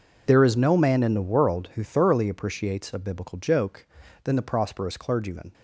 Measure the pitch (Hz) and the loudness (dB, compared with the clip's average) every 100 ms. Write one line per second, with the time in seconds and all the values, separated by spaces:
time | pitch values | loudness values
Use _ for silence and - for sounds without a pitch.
0 | _ _ - 131 135 113 135 180 147 131 | _ _ 4 6 6 4 2 4 4 2
1 | 117 104 92 123 131 87 92 - 107 143 | 0 0 0 2 2 0 -6 -8 -4 2
2 | 185 131 104 95 101 - 104 98 - 98 | 2 2 0 -4 -6 -4 -4 -4 -6 -8
3 | 98 87 90 92 110 156 98 - _ - | -8 -8 -10 -8 0 0 0 -6 _ -20
4 | - - - 135 110 117 107 - 95 - | -20 -12 -2 -2 0 -2 -2 -4 -8 -6
5 | - 120 104 85 95 _ | -4 -2 -2 -10 -14 _